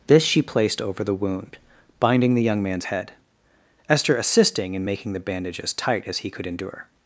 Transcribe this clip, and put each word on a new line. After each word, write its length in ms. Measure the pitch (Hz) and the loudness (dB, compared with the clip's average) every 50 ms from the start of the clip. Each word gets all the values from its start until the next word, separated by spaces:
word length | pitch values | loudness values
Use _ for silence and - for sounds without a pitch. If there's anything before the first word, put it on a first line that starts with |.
| _ | _
This 160 | - 143 160 156 | 6 6 6 6
she 180 | - - 160 | 4 2 0
placed 400 | - - - 120 110 104 - - | 0 2 0 2 2 2 0 -4
over 220 | 113 101 92 - 104 | -6 -6 -6 -4 -2
the 100 | 104 101 | -2 -2
wound, 440 | 95 101 98 92 95 107 - - - _ _ _ _ _ _ _ _ | -2 -2 -4 -4 -6 -8 -14 -20 -20 _ _ _ _ _ _ _ _
binding 340 | 117 113 123 127 123 123 123 | 2 4 4 4 4 4 2
the 100 | 120 117 | 2 2
young 200 | 113 107 104 98 | 2 0 0 -2
man's 220 | 95 92 90 | -2 -4 -4
head, 300 | - - 101 92 92 - - _ _ _ _ _ _ _ _ _ _ _ _ _ _ - | -4 -4 -6 -6 -6 -8 -18 _ _ _ _ _ _ _ _ _ _ _ _ _ _ 2
Esther 280 | 151 147 - - 139 | 2 2 4 0 0
assisting 580 | 117 107 - - 233 214 - - - 95 92 95 | 0 0 2 4 4 4 4 2 -4 -4 -4 -4
in 120 | 95 95 | -4 -2
making 280 | 98 101 - - 104 98 | -4 -4 -4 -6 -8 -8
the 60 | 92 | -6
bandage 400 | 87 - 92 92 90 90 85 - | -6 -6 -6 -4 -6 -6 -8 -8
as 140 | - - - | -8 -8 -8
tight 340 | - - 135 120 98 - | -4 -2 -2 -2 -2 -2
as 120 | 101 90 - | -6 -10 -8
he 120 | - 98 | -8 -8
could 160 | - - 95 | -8 -8 -8
endure. 400 | 90 87 85 95 95 - - - _ _ _ _ | -8 -8 -8 -8 -10 -10 -14 -18 _ _ _ _